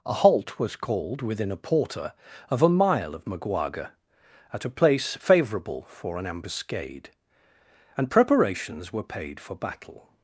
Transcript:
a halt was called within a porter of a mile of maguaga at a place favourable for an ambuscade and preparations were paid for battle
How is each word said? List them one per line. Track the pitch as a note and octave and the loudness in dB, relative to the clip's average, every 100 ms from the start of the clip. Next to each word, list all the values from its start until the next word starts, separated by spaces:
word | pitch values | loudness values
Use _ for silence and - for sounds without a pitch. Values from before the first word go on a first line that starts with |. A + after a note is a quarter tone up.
a | - | -6
halt | A2+ G3 C3+ - - | 4 6 6 0 -4
was | A#2 | -4
called | - - G#2 D#2+ C3+ | -4 -4 -2 -2 -4
within | A#2 A2 G2+ | -4 -2 -4
a | F#2 | -4
porter | - D#3+ B2 - - - - - - | 0 0 0 -6 -10 -12 -20 -20 -4
of | B2 | 4
a | E3 | 4
mile | F3 G3 C#3 D#2+ | 6 4 2 -2
of | D2+ - | -8 -8
maguaga | F2+ G#2 F#2 D2 E2+ D2 _ _ _ _ - _ | -6 -2 -2 -2 -4 -10 _ _ _ _ -20 _
at | - | -8
a | B2+ | -8
place | - E3 C#3 - | 4 4 4 -2
favourable | - - F#3 B2 G#2 - C2 | -6 6 6 6 -4 -6 -8
for | - - G2 F2 | -10 -10 -6 -6
an | |
ambuscade | F#2 E2+ E2+ - - G2+ C2+ C2+ - _ _ _ _ _ _ _ _ - | -6 -8 -10 -10 -6 -8 -8 -12 -18 _ _ _ _ _ _ _ _ -4
and | C3 | 4
preparations | A3+ B3 C#4+ A2+ F2+ - D#2 F2 | 4 6 4 4 0 -8 -10 -6
were | G#2+ | -8
paid | - - D2+ D2 | -6 -10 -10 -12
for | - F2+ | -12 -8
battle | G2+ - - - _ _ | -8 -10 -18 -20 _ _